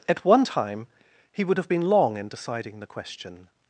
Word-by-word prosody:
At 175 0 -1
one 230 +8 +7
time 110 - -5 0.4
he 205 - -3
would 190 0 0
have 185 - -4
been 175 0 -1
long 195 - +3
in 100 0 -9
deciding 115 0 -10
the 105 - -15
question. 90 -2 -14
120 Hz, 195 wpm, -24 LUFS, -, 0.4 s, one